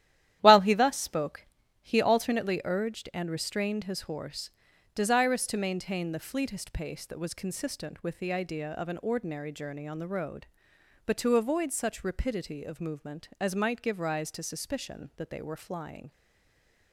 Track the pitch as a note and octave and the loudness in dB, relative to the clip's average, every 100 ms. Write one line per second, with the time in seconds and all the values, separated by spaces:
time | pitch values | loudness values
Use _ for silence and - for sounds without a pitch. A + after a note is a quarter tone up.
0 | _ _ _ _ G#3 G#3 F#3+ G3+ C4+ - | _ _ _ _ 12 12 10 6 4 2
1 | - D#3+ D3 - - _ _ _ - A3 | -4 -2 -4 -8 -20 _ _ _ 0 2
2 | - A3+ - A#3 G3 F#3 - F#3 A3+ A3 | 6 4 4 0 0 -2 0 0 -2 -6
3 | - F3 E3+ D#3+ - G#3 G3+ G#3+ F#3+ F#3 | -8 -6 -4 -4 -4 -2 -2 -2 -4 -6
4 | - D3+ D3+ - - _ _ _ _ - | -6 -6 -6 -10 -12 _ _ _ _ -2
5 | G#3 A#3+ B3+ B3 - G#3 F#3+ F#3 - F#3 | 4 6 6 2 0 -2 0 -2 -2 -4
6 | E3+ D#3+ - C4+ C4+ G3 - - D3 D3+ | -2 -4 -4 -2 -2 -4 -8 -6 -6 -8
7 | - - E3+ - F#3+ - C#4+ - D#3 E3 | -10 -8 -6 -4 -6 -4 -6 -6 -10 -6
8 | E3+ - F3+ F3+ F3+ D#3 D3+ - D#3+ F3 | -6 -4 -4 -2 -2 -6 -6 -6 -6 -4
9 | G#3+ A#3+ F3 D3 D3+ C#3+ D3 C#3+ D3+ D#3 | -2 -2 -2 -4 -6 -8 -8 -8 -8 -8
10 | E3+ G3 D#3 - - _ _ _ _ _ | -4 -4 -4 -8 -16 _ _ _ _ _
11 | - G#3+ B3 A#3+ A3 D#4+ D#4+ - A3+ - | -4 0 6 4 4 0 0 -2 -4 -2
12 | F#3+ - C4 G#3+ - D3 - D#3 E3 D3 | -6 -2 -2 -2 -6 -10 -10 -6 -6 -6
13 | D3 D3+ - - G3 F#3+ A3 A#3+ A3+ G3 | -8 -12 -14 -2 -2 2 0 0 -4 -2
14 | E3 D#3 D#3 - E3 D#3+ - C4+ - - | 0 0 -2 -6 -8 -8 -6 -6 -6 -12
15 | C#3+ - D#3+ - D3+ D#3 - F3 D3+ - | -14 -12 -8 -8 -8 -10 -8 -10 -8 -12
16 | D3 _ _ _ _ _ _ _ _ | -16 _ _ _ _ _ _ _ _